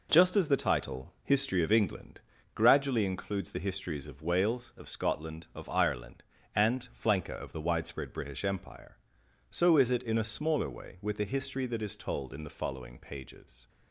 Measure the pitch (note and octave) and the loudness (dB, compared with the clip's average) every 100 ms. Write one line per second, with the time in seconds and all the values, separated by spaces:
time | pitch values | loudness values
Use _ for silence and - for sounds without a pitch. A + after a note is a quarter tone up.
0 | - E3 F#3 G#3 D3+ C#3 - D#2 C#2+ C2 | 6 6 6 4 2 2 2 0 0 -8
1 | C2 _ - C3+ - F#2 D#2+ A2+ G2+ A1+ | -10 _ 0 2 4 2 4 4 4 -2
2 | - - _ _ _ - A2+ C#3 C#3 A#2+ | -14 -20 _ _ _ 4 6 6 4 0
3 | G2+ F2+ - G2+ F2+ F#2 F#2+ - - D2 | 0 -2 -2 -4 -2 -4 -2 -4 -4 -6
4 | C#2 C#2 D#2 F2+ G2+ A#2+ - - - - | -6 -6 0 2 2 -2 -8 -14 -10 -2
5 | F2+ D2+ D#2+ D#2+ - - D#2+ F2 E2+ B1+ | -2 -2 -6 -8 -10 -12 -4 2 2 0
6 | A#1 - _ _ _ G2+ G#2+ B2+ - - | -10 -16 _ _ _ 2 2 0 -8 -4
7 | A2+ G2 E2 B1+ C2+ D#2+ D#2 E2 D#2+ - | 0 0 0 -8 -8 -4 0 0 -2 -8
8 | C#2+ D#2 C#2 C#2 G2 G2 - A1+ - _ | -6 -6 -8 -4 -2 -4 -8 -16 -18 _
9 | _ _ _ _ _ - F3 D#3+ A#2+ A#2+ | _ _ _ _ _ 2 4 6 4 2
10 | A#2+ A2+ G#2+ - D#3 D3 D2+ A#1 G1+ - | 0 0 0 -2 0 0 -2 -6 -12 -6
11 | G#2 G#2 F#2+ C3+ - C#3 B2+ A2+ G#2+ - | -6 -2 -2 -2 -4 -4 -4 -2 -4 -6
12 | - D#2 C2+ D2+ D2+ - D2+ C2+ A#1+ A#1+ | -4 -4 -4 -8 -8 -4 -4 -4 -10 -14
13 | - C#2+ B1+ G1+ G1+ - - _ _ | -10 -10 -10 -16 -20 -20 -20 _ _